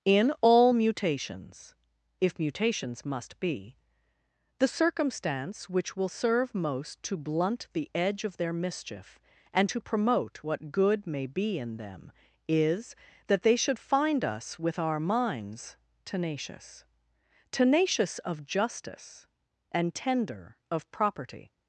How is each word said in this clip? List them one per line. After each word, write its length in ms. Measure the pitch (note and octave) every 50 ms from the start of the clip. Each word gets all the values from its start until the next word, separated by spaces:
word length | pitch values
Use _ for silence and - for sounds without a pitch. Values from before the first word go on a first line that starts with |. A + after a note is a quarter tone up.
| _
In 280 | G3 G3 G3+ A3 C4 D4+ _
all 320 | - A#3 A#3 A#3 A#3+ B3
mutations 1040 | B3 A#3 A3 A3 A3 - - E3+ D3 C3 - - - F#2+ F2+ - - - - - _ _ _ _ _ _ _ _ _ _
(if 180 | F#3 F3+ - -
mutations 640 | D#3+ D3+ - - G#3 A#3 G#3+ - - B2 A#2+ - -
must 340 | C#3+ C#3 B2 - - -
be) 380 | _ - F3+ C#3+ G2+ F#2+ A2 - _ _ _ _ _ _ _ _ _ _ _ _ _ _ _ _
the 100 | _ C4
circumstance 1000 | C4 - - E4 E4+ - - D4 C#4 - - - E3 C#3 C3 C3 E3 G#3+ - -
which 260 | - F3+ F#3 F3 - -
will 140 | F#3+ F#3+
serve 460 | F3+ - - - A3+ A3+ A#3+ C4 B3 -
most 500 | G3 E3+ D3+ C3+ C3 B2+ - - _ -
to 140 | - G3+
blunt 500 | D#3+ C#3+ D3+ D3+ E3 F3 G3 A#3+ A#3+ - _ _
the 160 | E3 D3 _ -
edge 300 | E3+ F3 G3 G#3 G3+ -
of 140 | G#3 -
their 160 | - F3 E3 E3+
mischief, 680 | E3+ F3 F3+ E3+ - - - A2 F#2+ F#2+ - - _ _ _ _ _ _ _
and 180 | - F3+ G3+
to 140 | F#3+ - A#3+
promote 600 | - - - G#3 G#3 A#3 B3 G3 A#2 G#2+ _ -
what 300 | - D3+ D#3 - D#3 D3+
good 340 | C#3+ F#3+ F#3+ G3+ G#3+ G#3 G3+
may 200 | F3 D3+ C#3 C3+
be 320 | C3 C3+ F3+ G#3 A3 G3+ D3
in 180 | B2 A#2 A2+
them, 340 | A2 G#2+ G2+ F#2+ G2 - - _ _ _ _ _ _ _ -
is, 480 | D#3+ D#3+ D#3 D#3 E3+ G#3 A#3 - - _ - - - - _ -
that 140 | G3+ F#3
they 120 | - A3+ A#3+
should 240 | A#3 - - C4 -
find 460 | - - C#4 C4+ D4 D#4 D4+ C4+ F#3
us 340 | B2 G#2+ A2 - - - -
with 220 | E3 E3 D#3+ -
our 180 | E3 D#3+ D#3 D3+
minds 760 | D#3 F3 G#3+ A#3+ B3 A3 D3+ A#2 G#2 G2+ G#2+ - - - - _ _ _ _ _ _
tenacious 800 | - - F#3 F3 E3 D3+ C3+ - - - - - - - - _ _ _ _ _ _ _ _ _ _ _ _ _ _
tenacious 680 | - - B3+ B3+ C#4 D#4+ - - - - G3+ - - -
of 260 | - F3 E3+ D3+ D3
justice 840 | - - F#3+ G#3+ A#3+ - - - - - - - - - - _ _ _ _ _ _ _ _ _ _
and 240 | - E3+ F3 E3+ -
tender 600 | - - C4 C4 B3+ A3+ D3 A#2 G2 F2 - - _ _ _
of 180 | E3+ D#3+ - _
property. 640 | - - G#3+ G#3 - - B2+ - - - G#2 _ _ _ _